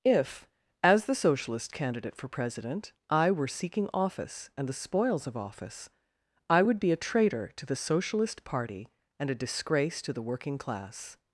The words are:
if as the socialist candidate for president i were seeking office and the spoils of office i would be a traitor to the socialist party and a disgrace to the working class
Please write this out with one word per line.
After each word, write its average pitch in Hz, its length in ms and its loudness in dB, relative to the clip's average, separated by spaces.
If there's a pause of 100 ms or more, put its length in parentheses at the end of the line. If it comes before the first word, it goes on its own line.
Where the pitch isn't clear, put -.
if 196 440 2 (340)
as 202 240 8
the 269 80 0
socialist 131 580 0
candidate 120 440 -4
for - 120 -10
president 120 640 -6 (180)
i 160 200 4
were 151 180 2
seeking 185 460 -4
office - 640 -4
and 135 100 -2
the 131 60 -4
spoils 196 540 0
of 120 100 -8
office 101 520 -10 (600)
i 170 140 8
would 214 180 4
be 185 100 4
a 165 60 4
traitor 175 580 2
to - 100 -12
the 135 120 -2
socialist 214 680 -2
party 113 440 -6 (320)
and 143 100 0
a 131 60 0
disgrace 143 680 -2
to - 100 -6
the 120 100 -4
working 123 360 -4
class 104 580 -8 (180)